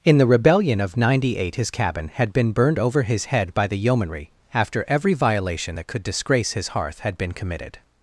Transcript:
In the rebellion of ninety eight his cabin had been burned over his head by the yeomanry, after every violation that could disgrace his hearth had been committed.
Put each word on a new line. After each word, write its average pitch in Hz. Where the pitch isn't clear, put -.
In 156
the 139
rebellion 123
of 98
ninety 127
eight 92
his 117
cabin 82
had 113
been 113
burned 135
over 123
his 113
head 98
by 104
the 101
yeomanry, 98
after 113
every 147
violation 95
that 82
could 101
disgrace 117
his 95
hearth 78
had 101
been 90
committed. -